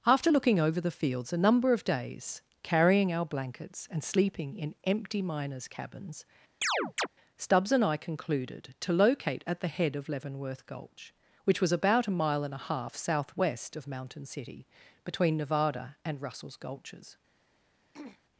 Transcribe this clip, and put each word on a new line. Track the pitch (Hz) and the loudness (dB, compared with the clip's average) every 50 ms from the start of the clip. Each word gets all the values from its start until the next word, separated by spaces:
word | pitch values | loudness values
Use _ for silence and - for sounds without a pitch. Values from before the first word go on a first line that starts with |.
| _ | _
After | 233 262 262 - 339 | 6 4 6 6 4
looking | 294 277 - 254 220 175 | 4 6 6 6 4 6
over | 156 160 160 175 | 4 4 2 2
the | 160 175 | -2 -2
fields | - - - 135 127 123 120 - | -2 0 0 0 0 -2 -2 -2
a | 180 | 0
number | 170 175 214 240 247 240 262 | 4 6 6 6 6 6 4
of | 240 202 | 2 2
days, | - - 156 127 120 120 - - - - - - _ _ _ _ | 2 0 0 0 -2 -8 -10 -10 -12 -12 -14 -14 _ _ _ _
carrying | - - 175 160 165 180 196 202 196 185 | -4 2 4 6 6 8 6 6 4 2
our | 170 170 170 | 0 -2 -4
blankets | 151 - 135 131 127 127 - 160 - - - - - | -2 -4 -4 -4 -6 -8 -12 -14 -14 -12 -14 -14 -6
and | - 156 | -6 -6
sleeping | - - - 196 202 196 - - 156 139 139 | -4 2 2 4 2 2 0 -4 -8 -6 -6
in | 214 151 151 - _ - | -6 -6 -6 -8 _ -2
empty | 185 196 220 214 - - 202 | 0 0 0 -2 -4 -4 -2
miners' | 190 180 156 147 143 139 135 131 - | -2 -2 -2 -4 -4 -6 -6 -8 -12
cabins, | - - - 131 131 123 117 196 156 156 - - _ _ _ _ _ _ _ - - - - - - - - - - _ _ _ _ _ - | -12 -10 -10 -10 -10 -10 -12 -12 -12 -12 -14 -16 _ _ _ _ _ _ _ -4 -2 0 -2 -2 -4 -4 -6 -8 -8 _ _ _ _ _ -16
Stubbs | - - 196 185 190 208 | 0 4 4 4 6 4
and | 269 254 226 | 2 2 4
I | 165 151 | 2 0
concluded | 147 - - 160 147 - - 156 135 127 - - - - - 127 _ | -2 -4 -6 -8 -6 -2 -2 -2 -2 -2 -6 -10 -14 -14 -16 -14 _
to | - - 170 | -2 0 4
locate | 175 202 226 277 - - 160 131 135 - | 6 6 4 4 2 -2 -4 -4 -4 -4
at | - 175 - | -6 -4 -4
the | - | -4
head | 160 - - 175 151 139 | -6 -2 0 -2 0 0
of | 147 139 - | -4 -6 -6
Leavenworth | 147 135 - 139 135 139 139 131 135 - _ | -6 -6 -6 -8 -8 -8 -8 -8 -8 -10 _
gulch, | - 131 123 123 - _ - - - _ _ _ _ _ _ _ | -12 -12 -12 -12 -14 _ -20 -20 -20 _ _ _ _ _ _ _
which | - 185 - | 2 2 4
was | 190 156 | 2 0
about | 170 170 - 196 214 247 240 | 2 2 4 4 4 4 2
a | 208 185 | 0 0
mile | 175 160 151 147 147 147 | 0 2 2 2 0 -2
and | 139 139 | -4 -6
a | 131 - | -10 -6
half | - 160 131 120 120 - | -4 -4 -4 -4 -8 -10
southwest | - - - 160 147 143 - - 180 185 160 120 117 - - - | -8 -4 -2 0 -2 -2 -4 -2 0 0 0 0 -4 -10 -10 -12
of | 165 131 | -10 -8
Mountain | 143 139 131 131 123 - 147 139 | -8 -8 -8 -8 -10 -12 -14 -14
City, | - - 143 120 - - 139 135 _ _ - - - _ _ _ | -10 -10 -10 -10 -10 -14 -16 -18 _ _ -20 -20 -20 _ _ _
between | 180 - - 185 165 156 | -10 -2 2 2 2 2
Nevada | 156 151 135 156 151 151 151 139 - - - 143 _ _ | 0 0 0 2 2 2 2 0 -4 -10 -10 -14 _ _
and | 165 147 135 | -10 -8 -6
Russell's | 139 123 - - - 139 - | -8 -10 -10 -12 -14 -14 -14
gulches. | _ - 135 135 135 _ - - - - - - _ _ _ _ _ _ _ _ _ _ _ _ _ _ _ _ 277 302 233 190 _ _ _ _ | _ -10 -12 -12 -12 _ -16 -18 -16 -20 -20 -20 _ _ _ _ _ _ _ _ _ _ _ _ _ _ _ _ -18 -18 -18 -18 _ _ _ _